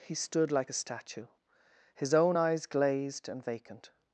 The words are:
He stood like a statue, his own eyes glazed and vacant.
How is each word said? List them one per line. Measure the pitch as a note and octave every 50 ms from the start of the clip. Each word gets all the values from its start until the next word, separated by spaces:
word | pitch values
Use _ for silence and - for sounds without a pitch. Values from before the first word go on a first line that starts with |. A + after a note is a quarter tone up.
| -
He | - E3
stood | - - - - E3 D#3+ D3
like | D3 C3+ C3 -
a |
statue, | C3 - - - B2 A2+ - - - A2+ A2+ - _ _ _ _ _ _ _ _ _ _ _ _ _
his | - D3 C3
own | D3+ D#3 E3 F3+ F3+
eyes | E3+ E3 E3 E3 D#3+ -
glazed | _ - C#3 C#3+ C#3 C#3 C#3 C#3 C#3 C#3+ - - -
and | G#2+ C3
vacant. | - B2 A#2 A2+ _ - G#2 A2+ - - _ _ _ _